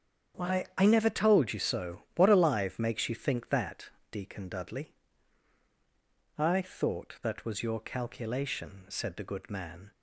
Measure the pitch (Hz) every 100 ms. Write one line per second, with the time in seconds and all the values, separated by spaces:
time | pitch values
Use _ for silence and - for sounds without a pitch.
0 | _ _ _ - 175 185 - - 202 226
1 | 214 - 220 208 117 101 - 113 90 87
2 | - - 196 196 165 110 98 - 113 113
3 | - 113 - 123 - 127 95 - - _
4 | _ 104 98 - 92 95 90 123 156 _
5 | _ _ _ _ _ _ _ _ _ _
6 | _ _ _ - 156 190 180 - 127 90
7 | - - 117 - 117 107 113 110 - 127
8 | 120 - 113 127 139 - 117 98 95 -
9 | 104 85 98 95 - 101 85 82 101 _